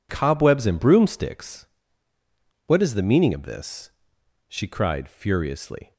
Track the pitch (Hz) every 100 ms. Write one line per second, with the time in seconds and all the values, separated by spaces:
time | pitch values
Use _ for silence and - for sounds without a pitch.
0 | _ - 139 151 147 139 113 82 120 208
1 | 208 - - - - - _ _ _ _
2 | _ _ _ _ _ _ - 147 190 104
3 | 95 143 151 71 67 52 - - - _
4 | _ _ _ _ _ - 98 - 95 71
5 | 69 _ 101 92 73 69 - - -